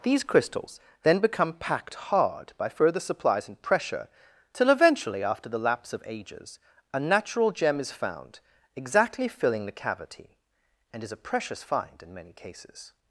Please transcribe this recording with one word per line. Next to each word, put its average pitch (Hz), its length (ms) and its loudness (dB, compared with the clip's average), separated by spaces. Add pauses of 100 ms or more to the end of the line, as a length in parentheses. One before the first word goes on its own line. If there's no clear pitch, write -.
These 262 200 2
crystals - 560 0 (240)
then 170 160 6
become 190 340 0
packed - 420 -4
hard 104 600 0
by 104 120 -2
further 160 300 2
supplies - 480 0
and 101 140 -18
pressure, - 460 -2 (440)
till 247 180 2
eventually, 269 540 4
after 110 260 -2
the 113 100 -2
lapse 120 340 -2
of 107 120 -8
ages, - 540 -14 (340)
a 139 60 -2
natural 208 520 0
gem 147 280 0
is 135 120 -6
found, 80 480 -8 (360)
exactly 214 520 0
filling 113 380 -2
the 101 60 -8
cavity, - 640 -10 (540)
and 113 120 -12
is 104 80 -12
a 107 60 -10
precious - 440 -6
find - 400 -6
in 85 120 -18
many 87 200 -16
cases. - 600 -18 (160)